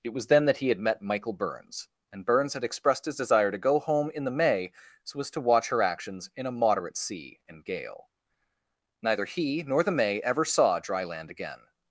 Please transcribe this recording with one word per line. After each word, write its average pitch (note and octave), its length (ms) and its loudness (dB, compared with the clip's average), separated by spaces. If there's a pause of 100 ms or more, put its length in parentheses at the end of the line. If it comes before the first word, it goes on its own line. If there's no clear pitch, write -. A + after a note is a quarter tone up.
It A#2 100 -8
was B2 140 -8
then D3 180 8
that C#3 120 4
he C3+ 120 0
had G#2+ 100 2
met A2 220 0
Michael G#2 320 -4
Burns, E2+ 540 -8 (240)
and F#2+ 140 -14
Burns C3 280 2
had C3+ 100 -6
expressed - 420 0
his C#3+ 120 -6
desire A2 340 4
to G2+ 60 -4
go C3+ 220 2
home D3 360 0
in D3 80 -6
the C3 80 -4
May B2 400 2 (320)
so - 160 -10
as C#3 120 -6
to D#3+ 100 -6
watch A#2 280 4
her A#2 140 2
actions F#2 520 -4
in - 100 -8
a B2+ 60 -4
moderate G#2+ 460 0
sea D2+ 500 -10
and E2 160 -18
gale. A#1 460 -8 (920)
Neither G#2+ 220 0
he D#3 380 -4
nor C#3 200 0
the G#3 80 0
May G#2+ 300 0
ever B2+ 240 0
saw G2 340 4
dry F#2 240 -4
land D#2+ 260 -10
again. C#2+ 320 -12 (300)